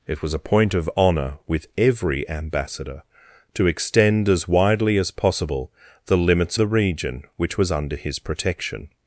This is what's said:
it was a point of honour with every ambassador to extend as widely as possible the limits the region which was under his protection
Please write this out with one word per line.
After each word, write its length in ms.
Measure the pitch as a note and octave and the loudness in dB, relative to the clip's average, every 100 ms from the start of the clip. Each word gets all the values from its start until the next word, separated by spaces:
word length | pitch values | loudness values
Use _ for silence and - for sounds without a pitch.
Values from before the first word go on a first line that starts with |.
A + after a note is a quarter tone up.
| - | -8
it 140 | D2+ | -6
was 120 | D#2 | -4
a 60 | D#2 | -6
point 340 | - G#2+ G#2+ | 0 2 2
of 160 | F#2+ D#2 - | 0 -2 2
honour 380 | F#2+ D#2+ C2+ C#2 - | 4 4 -2 -8 -4
with 200 | D#2+ - - | -4 -4 0
every 500 | B2 A#2 F2 C#2 - | 2 2 -4 -4 -6
ambassador 720 | D#2 D#2 C#2+ C#2 - C#2 C2+ _ _ _ _ _ | -8 -4 -4 -6 -10 -10 -12 _ _ _ _ _
to 140 | - F2+ | 0 0
extend 640 | E2 - A2+ G#2+ G#2+ G2 | 0 0 4 4 4 2
as 180 | F2+ F2 | 2 2
widely 500 | F2 G2 G#2+ A2 G2+ | 2 4 2 2 0
as 140 | F2+ | -2
possible 600 | - G2 - D#2 C#2 B1+ _ - _ | 0 -2 0 -4 -6 -8 _ -20 _
the 120 | - F#2 | 0 2
limits 400 | F2 F2 F2 - | 4 4 2 0
the 100 | G#2 | 0
region 580 | A2 G2+ D#2+ C2+ B1+ - - | 2 0 -2 -6 -8 -14 -4
which 220 | E2+ - | -4 0
was 140 | F2+ | 0
under 240 | D#2 D2 C#2+ | 0 -4 -6
his 240 | D2+ C#2 | -8 -8
protection 680 | - D#2 F#2+ E2+ - G#1 - _ | -8 -4 -4 -4 -8 -10 -14 _